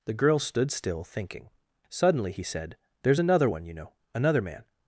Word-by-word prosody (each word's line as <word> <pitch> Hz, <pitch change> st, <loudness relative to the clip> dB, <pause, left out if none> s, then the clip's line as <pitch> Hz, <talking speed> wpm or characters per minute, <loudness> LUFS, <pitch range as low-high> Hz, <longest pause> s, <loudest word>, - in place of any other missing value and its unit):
The 110 Hz, -, -4 dB
girl 145 Hz, +6 st, +4 dB
stood 140 Hz, -1 st, -1 dB
still, 85 Hz, -10 st, -4 dB
thinking. 95 Hz, +1 st, -10 dB, 0.4 s
Suddenly 140 Hz, -, +2 dB
he 95 Hz, 0 st, -9 dB
said 80 Hz, -1 st, -7 dB, 0.3 s
"There's 135 Hz, +5 st, +4 dB
another 175 Hz, -6 st, +4 dB
one, 85 Hz, -8 st, -3 dB
you 85 Hz, -, -13 dB
know. 80 Hz, -1 st, -15 dB, 0.2 s
Another 145 Hz, +5 st, +2 dB
man." 90 Hz, -6 st, -11 dB
115 Hz, 185 wpm, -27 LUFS, 90-145 Hz, 0.4 s, girl